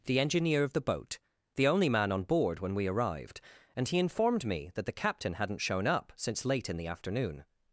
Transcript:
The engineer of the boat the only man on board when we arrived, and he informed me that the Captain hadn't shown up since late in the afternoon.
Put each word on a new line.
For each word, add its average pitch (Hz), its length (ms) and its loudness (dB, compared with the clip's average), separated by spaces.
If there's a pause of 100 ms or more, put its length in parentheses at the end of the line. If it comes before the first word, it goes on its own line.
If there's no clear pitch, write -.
The 127 140 2
engineer 151 440 2
of 139 100 -2
the 151 80 0
boat 90 380 -4 (400)
the 135 80 6
only 175 220 4
man 104 240 2
on 95 100 0
board 95 380 0
when 95 120 -2
we 101 140 0
arrived, 92 540 -4 (340)
and 127 140 -2
he 175 100 2
informed 220 460 2
me 90 300 -4
that 104 100 -4
the - 80 -4
Captain - 400 -4
hadn't 101 260 -4
shown 98 280 -2
up 156 280 -2
since - 300 -6
late 131 240 -2
in 87 80 -2
the 82 100 -6
afternoon. 85 560 -4 (300)